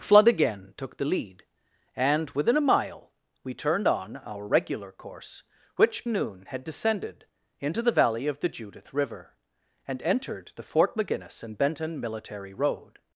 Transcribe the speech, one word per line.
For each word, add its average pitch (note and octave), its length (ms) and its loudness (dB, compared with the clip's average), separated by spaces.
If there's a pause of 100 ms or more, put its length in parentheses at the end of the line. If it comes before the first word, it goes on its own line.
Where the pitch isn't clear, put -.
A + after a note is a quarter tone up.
Flood G#3 260 8
again B2+ 500 2
took - 200 -8
the C#3+ 80 -2
lead, B2+ 380 -4 (520)
and D3 360 0
within F3+ 260 2
a D#4 40 2
mile D#3+ 500 0 (320)
we B2+ 100 -6
turned F3+ 340 0
on G#2+ 300 -2
our G#2 300 -10
regular A#2 460 0
course, - 520 -14 (320)
which - 320 2
noon B2 400 -4
had C3 160 -8
descended D#3+ 640 -4 (340)
into E3+ 220 -2
the A#3 100 2
valley B2+ 360 2
of C#3+ 120 -4
the F3 100 0
Judith G2+ 440 -10
River, A#2 420 -4 (500)
and C3 180 -4
entered C#3 520 -2
the - 80 -10
Fort E3 320 2
Maginnis C3+ 480 -4
and A2 140 -10
Benton D#3 420 -2
military G#2+ 540 -8
road. G#2+ 460 -4 (160)